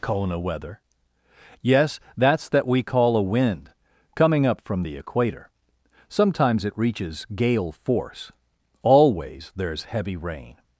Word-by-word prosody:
"Kona 100 Hz, -5 st, -3 dB
weather?" 85 Hz, -3 st, -7 dB, 0.8 s
"Yes, 135 Hz, +3 st, +3 dB, 0.2 s
that's 135 Hz, +6 st, +3 dB
that 140 Hz, -2 st, +2 dB
we 125 Hz, 0 st, +2 dB
call 120 Hz, -2 st, +2 dB
a 110 Hz, -, +3 dB
wind 100 Hz, -, -1 dB, 0.4 s
coming 155 Hz, -3 st, +4 dB
up 120 Hz, -, 0 dB
from 95 Hz, -4 st, -4 dB
the 80 Hz, -4 st, -7 dB
Equator. 115 Hz, +11 st, -3 dB, 0.6 s
Sometimes 150 Hz, -, +2 dB
it 105 Hz, +1 st, -5 dB
reaches 100 Hz, -9 st, -3 dB
gale 115 Hz, -6 st, 0 dB
force. -, -, -5 dB, 0.5 s
Always 130 Hz, -, +4 dB
there's 90 Hz, -5 st, -5 dB
heavy 95 Hz, -2 st, -6 dB
rain." 75 Hz, -8 st, -10 dB
110 Hz, 130 wpm, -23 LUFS, 90-130 Hz, 0.8 s, coming